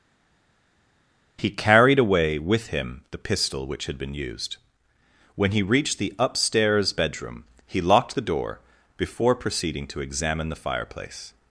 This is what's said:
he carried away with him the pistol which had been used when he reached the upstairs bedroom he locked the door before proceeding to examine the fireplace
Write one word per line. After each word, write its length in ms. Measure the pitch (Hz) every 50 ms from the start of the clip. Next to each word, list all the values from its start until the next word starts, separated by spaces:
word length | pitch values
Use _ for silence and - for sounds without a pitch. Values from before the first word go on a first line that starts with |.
| _ _ _ _ _ _ _ _ _ _ _ _ _ _ _ _ _ _ _ _ _ _ _ _ _ _ _ -
he 100 | - 104
carried 480 | 107 - - 110 107 113 120 135 139
away 400 | 135 123 101 98 87 80 78 78
with 300 | 73 76 87 110 113 -
him 360 | - 82 73 65 60 64 69 _ _
the 140 | - - _
pistol 400 | - 104 - - - - 69 67
which 200 | 65 67 - -
had 120 | - 73
been 160 | 65 69 69 71
used 440 | 73 69 62 55 - - - - _ _ _ _ _ _ _ _ _ _ _ _ _ _ _ _
when 160 | - 98 95
he 100 | 104 110
reached 360 | 98 90 120 139 151 - -
the 160 | - 104 90 - -
upstairs 720 | 127 135 - - - - - 110 110 107 107 104 98 -
bedroom 540 | - - 82 76 69 - - 60 60 58 - _ _ - _
he 140 | _ - 95
locked 380 | 85 87 98 117 127 - -
the 100 | 139 110
door 380 | 95 85 69 60 55 53 - _ _ _ _ _ _ _
before 380 | - - - - - 113 123 123
proceeding 500 | 247 - 107 - - - 82 69 71 71 -
to 120 | - 73
examine 480 | 69 69 69 69 82 78 80 80 80 78
the 140 | 76 - -
fireplace 680 | - 65 60 57 - - - 50 50 - - - - _ _ _ _